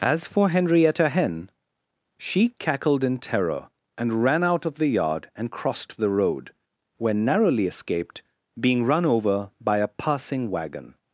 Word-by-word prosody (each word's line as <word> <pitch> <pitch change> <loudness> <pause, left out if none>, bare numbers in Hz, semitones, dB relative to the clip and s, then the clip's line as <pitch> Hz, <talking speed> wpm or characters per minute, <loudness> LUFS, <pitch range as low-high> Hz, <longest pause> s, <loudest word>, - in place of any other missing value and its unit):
As 165 +2 +1
for 200 -1 +2
Henrietta 170 -2 +4
Hen, 95 - -2 0.7
she 215 +6 +1
cackled 140 -1 0
in 130 -1 0
terror - - -3 0.3
and 115 -1 0
ran 155 +7 +3
out 175 -1 +1
of 160 -3 -3
the 155 0 +1
yard 80 - -1
and 115 +2 -6
crossed - - -5
the 105 -2 +1
road, 100 0 -1 0.5
where 115 -1 0
narrowly 110 - +2
escaped 85 -1 -6 0.3
being 125 0 +2
run 155 +6 +3
over 100 -7 +1
by 105 -1 +1
a 105 0 +1
passing 135 +1 -3
wagon. 80 -5 -7
125 Hz, 150 wpm, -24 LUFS, 105-165 Hz, 0.7 s, Henrietta